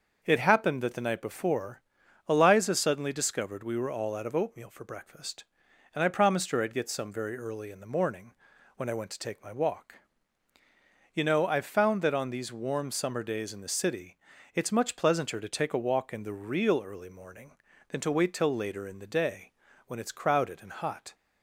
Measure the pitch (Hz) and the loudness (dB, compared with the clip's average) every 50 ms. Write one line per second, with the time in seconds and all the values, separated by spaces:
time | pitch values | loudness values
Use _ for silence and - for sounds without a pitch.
0 | _ _ _ _ _ - 156 131 127 170 214 220 - 190 143 131 120 120 - 127 | _ _ _ _ _ 4 4 6 8 6 6 6 6 0 0 0 -2 -2 -2 -2
1 | 120 117 113 110 - 107 - - - 180 156 113 95 101 - - _ _ _ _ | -2 -2 -2 -2 -4 -10 -8 -2 0 0 0 0 -2 -6 -14 -16 _ _ _ _
2 | _ _ _ _ _ - 156 151 160 180 202 220 214 208 175 - - 156 143 139 | _ _ _ _ _ 2 6 8 10 10 8 8 6 2 0 2 2 2 2 2
3 | 143 143 139 147 131 - - - 104 98 101 101 110 113 117 117 127 135 139 113 | 0 -4 -2 -2 -4 -2 -2 -2 -4 -4 -6 -8 -4 -2 -2 -2 -2 -2 -2 -2
4 | 110 107 104 104 110 117 127 160 208 226 _ 120 113 107 - - 113 - 113 101 | -2 -2 -2 -4 -4 -2 0 0 -2 -2 _ -16 -18 -18 -16 -16 -14 -12 -12 -14
5 | - - - - - - - - - _ _ _ _ _ _ _ _ _ _ 147 | -14 -18 -20 -12 -12 -12 -12 -12 -18 _ _ _ _ _ _ _ _ _ _ 0
6 | 160 180 180 - 202 196 190 180 185 - - 123 113 113 120 127 117 - - - | 0 0 4 6 6 6 6 4 0 0 0 0 0 0 -2 -4 -4 -4 -6 -6
7 | 110 104 101 113 110 107 117 127 120 113 110 107 107 104 98 95 98 107 131 175 | -6 -6 -6 -6 -4 -4 -6 -6 -8 -8 -8 -8 -10 -12 -12 -14 -12 -4 0 2
8 | 185 151 104 90 101 117 _ _ _ - _ _ - - _ - 131 120 117 113 | 2 2 0 -6 -16 -20 _ _ _ -20 _ _ -20 -20 _ -6 -4 -2 -2 -4
9 | 107 101 - - - 117 101 _ - 101 107 127 160 156 113 - _ - - - | -4 -8 -10 -8 -8 -8 -8 _ -12 -14 -4 0 0 0 0 -4 _ -20 -20 -20
10 | _ _ _ _ _ _ _ _ _ _ _ _ _ _ _ _ _ _ _ _ | _ _ _ _ _ _ _ _ _ _ _ _ _ _ _ _ _ _ _ _
11 | _ _ _ 165 151 156 156 151 170 190 156 143 135 - - 208 208 220 220 196 | _ _ _ 0 2 4 4 4 4 4 2 0 -2 2 4 4 4 4 4 4
12 | 170 151 143 139 131 127 123 127 127 113 120 113 117 131 139 143 143 135 - - | 2 2 2 2 -2 -2 -4 -6 -6 -8 -8 -6 -4 -2 -2 -2 -2 -2 -4 -4
13 | - 131 123 120 110 110 110 107 110 101 107 101 98 92 - - - 180 131 95 | -2 -2 -2 -4 -4 -2 -4 -4 -4 -6 -8 -10 -8 -4 -4 0 0 0 -2 -2
14 | 90 90 - _ _ - - - - - _ 175 160 - 208 226 247 - - - | -10 -16 -20 _ _ -20 -20 -20 -20 -4 _ -2 -2 2 2 2 2 0 -2 2
15 | - 156 170 165 147 - - 107 107 104 - - 151 151 - 127 117 123 131 131 | 4 4 4 4 0 -4 -6 -6 -6 -8 -2 -2 -2 0 0 -2 0 2 0 0
16 | - - - 110 104 104 101 98 101 107 131 175 226 220 175 127 101 95 101 87 | 0 -4 -10 -8 -8 -8 -8 -8 -6 -4 -2 0 2 4 2 2 0 -4 -12 -12
17 | 90 92 92 92 92 92 92 107 127 143 - _ _ _ - - - _ - 139 | -12 -14 -16 -16 -18 -16 -16 -18 -20 -20 -20 _ _ _ -20 -20 -12 _ -8 -2
18 | - 156 147 156 175 175 - - 165 151 135 113 104 101 95 98 98 98 95 98 | -2 2 4 4 2 2 2 0 2 2 2 0 -2 -4 -4 -6 -8 -10 -10 -12
19 | 101 104 110 160 165 135 - 98 - - _ _ _ _ - - _ _ 123 113 | -14 -2 0 0 0 0 -2 -6 -18 -20 _ _ _ _ -20 -20 _ _ -8 -8
20 | 110 - - - - 156 147 143 131 98 87 - - 98 - - - 151 110 - | -8 -10 -12 -2 0 2 4 4 2 0 -6 -14 -14 -14 -10 -6 -6 -6 -6 -6
21 | _ - - _ _ _ _ _ | _ -20 -20 _ _ _ _ _